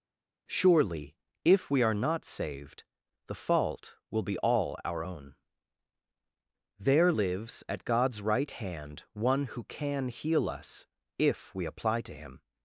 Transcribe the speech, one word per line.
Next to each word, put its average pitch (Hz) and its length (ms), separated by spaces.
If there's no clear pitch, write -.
Surely, 95 680
if 185 260
we 135 140
are 113 100
not 135 300
saved, 73 600
the - 80
fault 123 640
will 110 140
be 98 140
all 98 480
our 85 180
own. 76 340
There 143 340
lives 107 600
at 101 160
God's 120 360
right 110 300
hand 76 640
One 131 320
who 120 180
can 143 460
heal 147 400
us - 400
if - 360
we 92 120
apply 110 360
to 78 120
Him. 71 260